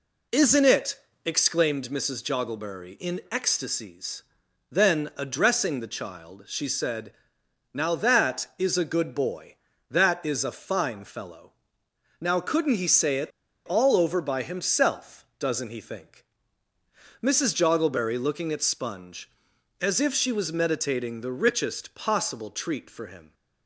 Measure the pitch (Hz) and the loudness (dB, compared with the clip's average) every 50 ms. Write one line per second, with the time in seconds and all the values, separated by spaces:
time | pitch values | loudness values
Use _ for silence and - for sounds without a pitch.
0 | _ _ _ _ _ _ - 277 311 220 269 294 269 269 220 139 - - - - | _ _ _ _ _ _ 4 4 6 6 6 6 8 8 6 6 2 -4 -10 -10
1 | _ _ _ _ _ 165 156 - - - - 165 165 151 143 139 123 117 139 139 | _ _ _ _ _ -2 0 2 0 2 4 4 2 4 2 -2 -4 -4 -4 -4
2 | - - 131 113 - - 139 127 123 113 113 107 107 101 95 92 90 90 98 - | -4 -4 -6 -6 -4 -2 -2 -2 -2 -4 -4 -6 -6 -8 -8 -10 -12 -14 -12 -8
3 | 170 175 175 185 - _ 220 254 - - - - 143 123 - - 113 95 85 90 | -6 -6 -6 -6 -6 _ -6 -4 -2 -2 -2 -2 -4 -6 -6 -8 -8 -12 -14 -12
4 | - - - - _ _ _ _ _ _ _ _ _ _ 127 165 214 196 165 151 | -12 -12 -12 -12 _ _ _ _ _ _ _ _ _ _ 2 4 4 4 4 2
5 | 151 147 - - 139 135 117 127 185 233 233 - - 180 147 127 113 110 - - | -2 -4 -6 -8 -6 -6 0 2 2 2 2 2 0 -2 -2 -4 -6 -6 -8 -8
6 | 120 101 92 85 82 82 92 101 101 - - - 147 135 - - 151 131 117 113 | -8 -8 -10 -12 -16 -16 -18 -18 -16 -10 -8 -6 -4 -4 -4 -4 -4 -4 -4 -6
7 | 110 104 _ _ _ _ _ _ _ _ _ _ _ _ - 131 151 170 170 143 | -8 -12 _ _ _ _ _ _ _ _ _ _ _ _ -4 -2 0 0 0 2
8 | 180 240 254 226 165 131 123 - - - _ - 185 185 - 180 170 135 - 165 | 2 4 4 4 4 2 0 -4 -10 -10 _ -2 0 0 2 0 0 2 2 0
9 | 165 147 123 143 135 113 90 76 80 - - _ _ _ _ _ _ _ 123 170 | 0 0 0 0 0 0 -2 -4 -12 -20 -20 _ _ _ _ _ _ _ 2 4
10 | 190 185 170 175 - 151 143 120 131 127 - - - - 190 190 160 131 110 101 | 4 4 2 0 -2 -4 -2 -2 -2 -6 -6 -10 -6 -2 -2 0 0 -2 -4 -8
11 | 98 - - 120 101 90 82 82 85 - _ _ _ _ _ _ _ _ _ _ | -14 -12 -10 -10 -10 -10 -14 -18 -20 -20 _ _ _ _ _ _ _ _ _ _
12 | _ _ _ _ 165 175 180 180 175 - - 320 302 302 247 185 180 160 - - | _ _ _ _ -2 0 0 0 0 2 0 2 2 2 0 2 2 2 2 2
13 | 165 151 139 135 147 - _ _ _ _ _ _ _ - 175 214 262 277 247 185 | 2 2 0 0 -2 -6 _ _ _ _ _ _ _ 0 2 4 4 6 6 6
14 | 170 156 160 180 156 143 131 131 120 113 180 185 - - - - 277 180 104 - | 4 4 2 -2 -2 0 -2 -2 -4 -4 -6 -6 -4 -2 2 4 4 4 4 0
15 | - - - - _ _ _ _ 151 135 120 113 127 104 117 110 - - 117 95 | -12 -20 -20 -20 _ _ _ _ -2 -2 0 -2 -4 -6 -8 -12 -10 -10 -12 -12
16 | - _ _ - _ _ _ _ _ _ _ _ _ _ _ _ _ _ _ _ | -12 _ _ -20 _ _ _ _ _ _ _ _ _ _ _ _ _ _ _ _
17 | - - - _ - 254 277 - 294 214 156 - 170 160 165 160 160 151 131 127 | -20 -20 -14 _ 0 0 2 2 0 0 2 2 4 4 4 4 2 2 2 0
18 | 117 113 120 123 123 147 147 - 170 160 151 147 - - - _ 135 117 101 90 | 0 0 -2 0 -2 -2 -2 -2 -4 -4 -2 -2 -2 -2 -2 _ -6 -8 -8 -10
19 | 90 90 92 - - _ _ _ _ _ _ _ _ _ _ _ 180 202 185 - | -14 -14 -16 -16 -18 _ _ _ _ _ _ _ _ _ _ _ -2 -2 0 2
20 | 285 285 262 - - 254 233 208 185 151 160 165 165 160 160 156 - 139 135 123 | 0 0 0 0 -2 0 0 -2 -2 -2 0 0 2 0 0 0 0 -2 -2 -2
21 | 120 117 117 113 113 127 127 131 202 240 - - 151 117 - - - - _ - | -2 -4 -6 -6 -6 -6 -4 2 2 2 2 2 -4 -4 -4 -8 -14 -16 _ -6
22 | - - 220 190 - - - 113 110 104 - - - 170 156 120 - - - - | -2 0 0 0 0 -4 -6 -8 -10 -8 -8 -8 -4 -4 -4 -6 -6 -12 -14 -14
23 | 113 95 95 87 78 - _ _ _ _ _ _ _ | -14 -12 -14 -18 -20 -20 _ _ _ _ _ _ _